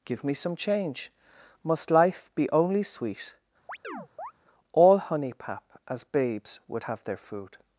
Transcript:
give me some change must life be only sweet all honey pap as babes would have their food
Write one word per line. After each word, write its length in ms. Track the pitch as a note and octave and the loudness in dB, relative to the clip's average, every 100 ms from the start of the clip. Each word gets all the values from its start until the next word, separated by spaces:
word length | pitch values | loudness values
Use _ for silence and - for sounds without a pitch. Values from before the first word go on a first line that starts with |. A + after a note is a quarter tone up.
give 200 | - B2+ | -8 -6
me 100 | C#3 | -4
some 220 | C#3+ F3 | -4 -4
change 560 | E3+ - G#3 F3+ C3 - _ _ - - _ | -4 -2 0 -2 -6 -12 _ _ -20 -20 _
must 280 | D#3+ D#3+ - | -2 -2 6
life 400 | D#3+ F3 - - | 6 6 2 -8
be 160 | - D3 | -2 2
only 340 | D#3 F3 G3 | 2 2 0
sweet 520 | G3+ - A#2 G2 - _ _ _ - - G#4 - - - A5+ _ _ _ _ | -2 -4 -6 -6 -14 _ _ _ -18 -16 -14 -14 -16 -16 -16 _ _ _ _
all 280 | D#3 F3+ G3 | 6 8 6
honey 340 | - D#3 C3+ | 2 -4 -4
pap 300 | - - G2 _ - - | -10 -12 -12 _ -20 -10
as 180 | B2+ | -10
babes 540 | - D3 B2+ G#2+ - - _ | -4 -2 -2 -4 -10 -14 _
would 180 | A2+ | -10
have 200 | - A2 | -8 -8
their 120 | - F#2 | -8 -10
food 400 | - G#2 G2 - _ | -10 -14 -14 -20 _